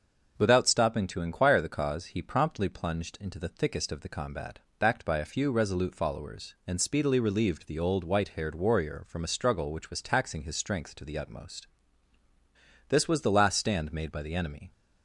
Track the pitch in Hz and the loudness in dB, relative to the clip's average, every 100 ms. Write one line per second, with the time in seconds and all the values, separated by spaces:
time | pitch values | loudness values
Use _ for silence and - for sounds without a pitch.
0 | _ _ _ - 104 123 - - 113 113 | _ _ _ 2 6 8 6 4 4 2
1 | 92 - 85 82 139 110 78 - 73 76 | -2 -2 -4 4 6 6 2 -2 -2 -2
2 | - 90 - 127 156 - 95 - 85 82 | -6 -8 -2 0 0 0 -4 -2 -4 -4
3 | 82 - 98 85 82 - 151 - - 76 | -6 -8 -10 -6 -8 -2 -2 -2 -6 -8
4 | - - 71 73 - - _ _ 107 - | -8 -8 -6 -8 -10 -14 _ _ 2 2
5 | - 78 76 - 143 113 107 90 92 - | -2 -2 -2 -2 0 2 2 2 0 0
6 | 80 73 73 - - - - 90 - 143 | -2 -2 -10 -12 -16 -14 -6 -4 0 2
7 | 143 127 113 101 110 78 - 76 87 95 | 2 4 2 2 2 0 -6 -2 0 0
8 | 85 101 98 - 78 76 98 113 76 - | 0 0 0 -4 -6 0 2 2 0 -8
9 | - 85 82 - 123 92 73 80 - 85 | -10 -6 -4 0 0 2 -2 -6 -8 -10
10 | - 123 - 80 73 76 - 95 71 - | 0 0 0 -8 -6 -6 -4 -4 -4 -12
11 | 76 73 73 57 - - - _ _ _ | -8 -6 -6 -12 -12 -14 -16 _ _ _
12 | _ _ _ _ _ _ - - _ 139 | _ _ _ _ _ _ -20 -20 _ 0
13 | - 156 117 101 101 - - 95 78 78 | 2 0 4 4 4 2 0 -2 -2 -4
14 | 78 76 73 87 82 73 92 _ _ _ | -6 -6 -4 -2 -4 -6 -16 _ _ _